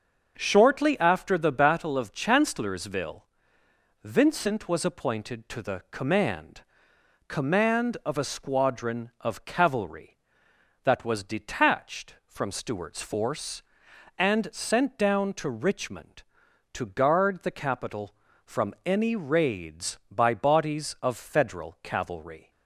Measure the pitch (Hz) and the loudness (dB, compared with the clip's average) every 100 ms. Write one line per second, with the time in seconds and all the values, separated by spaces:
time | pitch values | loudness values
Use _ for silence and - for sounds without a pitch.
0 | _ _ _ - - 202 247 277 302 277 | _ _ _ -8 4 8 8 6 0 4
1 | 170 185 - 185 156 127 143 165 165 135 | 4 2 0 0 0 4 4 4 -2 -4
2 | 113 - - 262 302 - 104 92 104 95 | -4 -6 2 2 2 -2 -4 -6 -6 -6
3 | 80 78 _ _ _ _ _ _ _ _ | -6 -10 _ _ _ _ _ _ _ _
4 | 104 127 302 - 208 208 - 170 180 - | -2 4 4 2 -4 -4 -2 -2 -2 -2
5 | 135 110 - 117 - - 104 92 _ - | -4 -4 -6 -12 -8 -10 -6 -8 _ -6
6 | 135 190 156 80 80 - _ _ _ _ | 0 2 0 -4 -10 -20 _ _ _ _
7 | _ _ _ - 135 190 226 226 240 - | _ _ _ -4 0 2 2 0 -2 -4
8 | 147 147 139 - - 131 135 123 117 117 | -4 -4 -4 -8 -2 0 0 0 -6 -6
9 | 117 _ 117 - - - 175 131 90 80 | -10 _ -6 -6 -8 2 2 2 -4 -10
10 | - _ _ _ _ _ _ _ - 123 | -18 _ _ _ _ _ _ _ 0 0
11 | 117 110 98 110 - - 294 - - - | 0 -4 -4 -10 -8 2 4 2 -6 -16
12 | - - _ - 110 - - 101 85 - | -16 -20 _ -8 -6 -6 -6 -8 -8 -12
13 | - 104 113 151 - - _ _ _ - | -6 -4 -2 -4 -10 -14 _ _ _ -20
14 | - - 190 220 - - - 226 277 - | -20 -2 0 0 -2 -10 0 0 0 0
15 | 202 202 196 - 151 113 160 202 - 87 | 0 2 -2 -4 -6 -2 -2 -2 -10 -12
16 | - - _ _ _ _ _ - 113 95 | -16 -20 _ _ _ _ _ -10 -8 2
17 | 135 170 196 185 - - 143 123 113 107 | 4 4 2 -2 -8 -6 -4 -4 -6 -8
18 | 101 _ _ _ _ - 104 - - 196 | -10 _ _ _ _ -2 -2 -2 -2 0
19 | 226 226 139 160 147 98 82 78 - - | 0 -2 0 2 2 -2 -10 -10 -10 -10
20 | _ 104 117 113 139 156 156 151 147 - | _ 2 2 4 4 4 2 -6 -8 -4
21 | 123 120 - 156 117 90 80 - - 104 | -4 -4 0 0 0 -4 -12 -14 -4 -4
22 | 90 87 80 80 _ _ | -4 -8 -12 -18 _ _